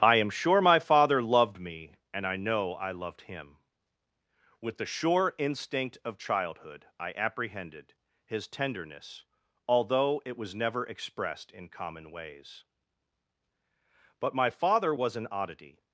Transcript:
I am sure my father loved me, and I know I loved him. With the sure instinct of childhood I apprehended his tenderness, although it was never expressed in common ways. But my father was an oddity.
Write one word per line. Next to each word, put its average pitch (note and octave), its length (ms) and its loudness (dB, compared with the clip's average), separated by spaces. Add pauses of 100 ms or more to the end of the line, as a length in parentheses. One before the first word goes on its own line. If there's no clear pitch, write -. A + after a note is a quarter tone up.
I A#2 120 8
am G#2+ 160 4
sure F#3 300 4
my F3 180 8
father D3 420 6
loved A2+ 380 4
me, E2 320 -12 (200)
and G2 140 -4
I F#2+ 100 -2
know G2 380 -2
I F#2+ 180 -6
loved F2 300 -10
him. D2+ 360 -16 (1000)
With A2+ 200 -8
the A2 60 -2
sure F3+ 520 2
instinct C#3 680 -4
of A2+ 140 -8
childhood E2 720 -4 (100)
I F2 200 -8
apprehended G2 760 -6 (300)
his A2 220 -6
tenderness, F#2 760 -8 (420)
although C3 560 2
it B2 140 -10
was G2+ 180 -10
never A#2 300 -2
expressed - 640 -8
in F2+ 160 -16
common D#2+ 440 -12
ways. D#2 520 -14 (1600)
But B2+ 120 -2
my B2+ 160 2
father F#3+ 460 2
was B2 240 0
an A2+ 160 -6
oddity. F2 480 -8 (160)